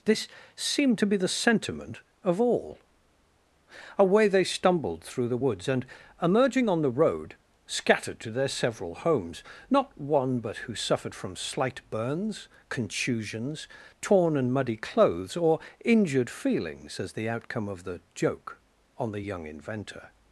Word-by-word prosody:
This 215 0 +2 0.3
seemed 315 - +3
to 215 - +4
be 210 0 +3
the 185 -2 0
sentiment 235 - +1 0.2
of 175 +1 +1
all. 240 -1 +1 1.2
Away 205 +2 +7
they 195 -2 +5
stumbled 170 - +1
through 125 +5 -3
the 125 +1 -2
woods, 100 -9 -1
and, 130 -1 0 0.4
emerging 240 +7 +4
on 170 -4 +2
the 140 - +3
road, 115 - +1 0.3
scattered - - +1
to 115 - -9
their 135 +3 0
several 110 -10 -3
homes, 85 - -1 0.3
not 275 0 +2
one 140 -4 +1
but - - -7
who - - -9
suffered - - -1
from - - -10
slight - - -3
burns, 155 - -4 0.2
contusions, 115 +2 -4 0.3
torn 175 -7 +5
and 125 -2 +1
muddy 130 -4 0
clothes 95 - +2
or 160 -2 +3 0.2
injured 170 - +4
feelings 75 +1 -4
as - - -7
the 110 +1 -4
outcome 115 -2 -5
of 95 -3 -10
the 90 -3 -9 0.2
"joke" - - -3 0.4
on 115 - -4
the 105 0 -7
young 100 -5 -8
inventor. 80 +8 -11
135 Hz, 150 wpm, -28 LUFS, -, 1.2 s, Away